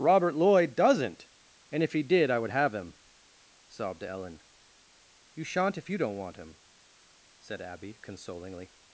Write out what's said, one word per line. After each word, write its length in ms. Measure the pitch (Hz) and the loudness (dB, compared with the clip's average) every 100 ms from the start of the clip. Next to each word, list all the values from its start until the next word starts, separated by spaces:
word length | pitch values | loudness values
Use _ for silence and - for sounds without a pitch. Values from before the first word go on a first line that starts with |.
"Robert 320 | 143 190 175 | 6 6 4
Lloyd 420 | 147 190 190 165 | 4 6 6 4
doesn't, 540 | 131 214 240 117 80 - _ _ _ _ | 4 4 4 0 -6 -20 _ _ _ _
and 120 | 151 | -2
if 100 | 160 | 0
he 80 | 156 | -2
did 300 | 131 180 139 | 2 4 4
I 80 | 120 | 2
would 100 | 113 | 0
have 260 | 127 147 | 0 0
him," 220 | 107 87 - _ _ _ _ _ _ _ | -2 -10 -16 _ _ _ _ _ _ _
sobbed 340 | - 101 82 | -8 -8 -8
Ellen. 400 | 92 95 92 80 _ _ _ _ _ _ _ _ _ | -10 -10 -12 -14 _ _ _ _ _ _ _ _ _
"You 80 | - | -14
sha'n't 340 | 160 180 190 190 | -6 -2 -2 -2
if 120 | 156 | -8
you 80 | 196 | -4
don't 200 | 127 98 | -4 -4
want 200 | 92 85 | -10 -12
him," 180 | 80 78 _ _ _ _ _ _ _ _ | -18 -20 _ _ _ _ _ _ _ _
said 240 | - 104 | -14 -12
Abby, 360 | 90 87 98 110 | -10 -12 -14 -14
consolingly. 720 | - 95 - 87 92 90 92 _ _ | -16 -14 -12 -12 -12 -14 -16 _ _